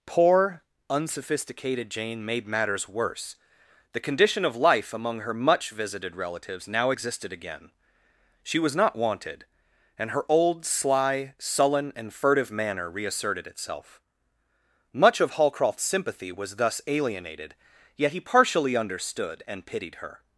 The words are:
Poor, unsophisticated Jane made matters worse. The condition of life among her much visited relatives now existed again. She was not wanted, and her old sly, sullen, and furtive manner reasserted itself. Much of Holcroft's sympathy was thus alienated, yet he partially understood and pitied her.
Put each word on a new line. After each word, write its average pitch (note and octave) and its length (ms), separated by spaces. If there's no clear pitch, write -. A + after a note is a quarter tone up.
Poor, F3+ 580
unsophisticated C3+ 1000
Jane A2 360
made A2+ 220
matters G#2 420
worse. G#2 460
The A#2+ 60
condition D#3 460
of B2+ 100
life B2+ 380
among A2+ 280
her A2+ 120
much B2+ 380
visited G2 440
relatives F2+ 520
now A2+ 240
existed A#2+ 440
again. E2 380
She - 160
was D3+ 160
not G3+ 200
wanted, G#2 500
and A2+ 140
her C3+ 180
old E3 360
sly, C3+ 720
sullen, C#3+ 560
and A2 180
furtive C#3 380
manner G#2 380
reasserted G2 580
itself. - 540
Much G3 280
of D3+ 100
Holcroft's C#3 520
sympathy A2+ 480
was G2 240
thus A2+ 320
alienated, F2+ 680
yet C#3+ 160
he F3+ 80
partially D#3+ 560
understood F#2 720
and G2 200
pitied F#2+ 280
her. - 260